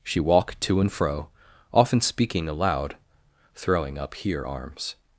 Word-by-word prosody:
She - - -1
walked 85 +3 +3
to 95 -1 +2
and 100 +1 +2
fro, 75 -2 -2 0.4
often 120 +1 +6
speaking 110 -7 +1
aloud, 90 +6 -1 0.6
throwing 80 -6 -1
up 70 - -8
here 70 -3 -4
arms. 65 0 -8
85 Hz, 140 wpm, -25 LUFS, 70-100 Hz, 0.6 s, often